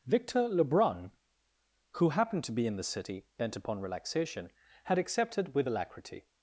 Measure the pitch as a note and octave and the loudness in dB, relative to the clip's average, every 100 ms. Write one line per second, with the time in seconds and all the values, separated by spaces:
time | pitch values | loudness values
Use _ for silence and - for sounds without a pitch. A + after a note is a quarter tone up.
0 | B2+ A#3 B3 B3 A#3+ F3+ D3 E3 G#3 F2+ | 2 0 2 0 2 2 4 4 4 2
1 | F2+ _ _ _ _ _ _ _ _ - | -10 _ _ _ _ _ _ _ _ 2
2 | E3+ D3+ A3+ F3+ B2+ A#2 A#2 G2+ F2+ - | 4 4 0 0 -2 0 0 0 -4 -6
3 | - F#2+ _ - A2+ G#2 - G2+ F#2+ F2+ | -6 -8 _ -6 -4 -4 -6 -4 -4 -6
4 | - D#3+ D#3+ - F2 _ _ - - F3+ | -4 -4 -2 -6 -10 _ _ -18 0 0
5 | F3 - A#3 - F3 C3+ C3 G#2+ E2+ - | 2 0 0 -2 0 0 2 -2 -4 -10
6 | - F#2 _ _ | -14 -16 _ _